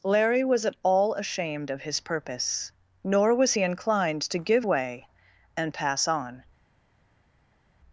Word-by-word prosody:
Larry 220 +6 +3
was 250 -4 +1
at 205 - -1
all 190 +3 +3
ashamed 160 -7 -5
of 135 0 -6
his 150 -1 -2
purpose, 145 -7 -4 0.3
nor 200 +4 +4
was 260 0 +4
he 215 -4 +2
inclined 180 -4 0
to 180 - -2
give 220 +7 +2
way 130 - -2 0.5
and 160 -2 -3
pass 140 -2 0
on. 130 -6 -4
180 Hz, 135 wpm, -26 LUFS, 145-210 Hz, 0.5 s, nor